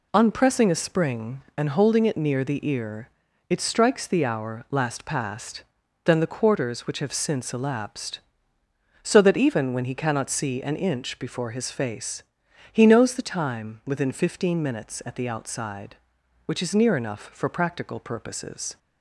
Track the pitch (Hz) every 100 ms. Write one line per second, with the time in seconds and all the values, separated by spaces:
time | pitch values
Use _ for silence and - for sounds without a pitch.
0 | _ 202 226 - 262 - 214 160 - -
1 | 151 120 110 135 - - 147 139 214 226
2 | 220 - 151 135 135 143 147 131 110 107
3 | 120 _ _ _ _ 180 - - 226 254
4 | - 180 131 110 110 113 - 139 123 -
5 | - 151 107 107 - - _ _ _ _
6 | - 160 160 - 220 208 123 120 - -
7 | 143 - - 139 - 123 139 123 104 -
8 | - - _ _ _ _ _ _ _ _
9 | - 220 196 165 277 170 131 123 123 131
10 | 160 143 127 - 135 123 139 151 185 127
11 | - - 127 - 120 120 - - 131 107
12 | - - _ _ _ _ - - 220 226
13 | 254 - - 180 143 117 110 113 - 139
14 | 135 - 175 - 180 170 147 113 - -
15 | - - 123 113 - - 110 101 107 -
16 | _ _ _ _ - 160 175 208 233 156
17 | 113 104 - - 139 - 175 - 120 117
18 | - 113 - - - - - - _ _